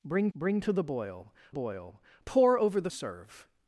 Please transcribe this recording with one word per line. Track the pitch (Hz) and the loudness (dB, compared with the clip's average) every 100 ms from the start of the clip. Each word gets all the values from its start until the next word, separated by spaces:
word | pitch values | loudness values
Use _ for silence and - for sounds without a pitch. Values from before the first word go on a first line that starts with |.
Bring | 139 185 208 | -2 0 0
bring | 143 180 208 | 0 0 0
to | 202 | 2
the | 190 | 0
boil | 151 127 101 90 - _ - | 0 -4 -4 -8 -16 _ -12
boil, | - 120 95 90 104 _ - | -6 -4 -6 -10 -18 _ -18
pour | - 254 247 247 | 0 6 6 6
over | 214 196 | 2 0
the | 175 | -4
serve. | - 117 87 90 - - _ | -6 -10 -10 -16 -20 -20 _